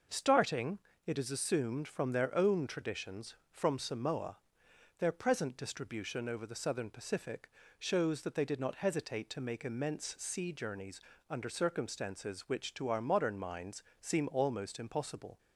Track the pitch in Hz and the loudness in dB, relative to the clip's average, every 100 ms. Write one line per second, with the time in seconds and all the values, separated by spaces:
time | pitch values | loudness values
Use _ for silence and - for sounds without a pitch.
0 | _ - - 269 - 135 127 202 _ _ | _ 0 6 8 6 0 -2 -4 _ _
1 | - 131 123 135 - 160 120 127 151 - | -2 0 0 -2 4 4 4 0 -4 0
2 | 131 123 127 175 196 190 131 - 110 101 | 2 4 4 6 6 4 0 -4 -4 -4
3 | - 98 113 - _ - 160 135 - 123 | -6 -8 -10 -16 _ 0 2 2 -2 -2
4 | 135 143 92 - _ _ _ - - _ | 0 0 -4 -10 _ _ _ -20 -20 _
5 | 170 165 247 262 139 127 - - - 113 | 0 2 2 2 0 -4 -8 -6 -6 -4
6 | 95 127 120 117 110 113 156 123 110 - | -4 -4 -2 -4 -4 -2 -2 0 -4 -8
7 | - 190 - 117 - - - _ - 185 | -4 -4 -2 -8 -10 -20 -20 _ 0 4
8 | 165 151 160 151 143 139 131 - 196 160 | 4 2 -2 0 0 2 0 2 0 0
9 | - 113 107 - 123 117 127 117 147 151 | -2 -4 -4 -6 -4 -4 -4 -2 -2 -2
10 | - - - - 175 156 110 98 98 - | -6 -8 -6 -4 -4 -4 -6 -4 -8 -12
11 | - - _ 139 113 - 170 160 117 - | -18 -20 _ -6 -4 2 2 2 -4 -4
12 | 104 98 107 95 - 131 - - 131 110 | -4 -4 -6 -6 -2 -2 -2 -4 0 2
13 | 120 196 127 101 92 87 92 - - _ | 4 2 2 -2 -4 -4 -8 -10 -18 _
14 | - 170 147 131 139 113 98 - 117 151 | 0 0 2 2 2 0 -4 -8 -6 -6
15 | 139 - 104 - _ | -6 -10 -12 -16 _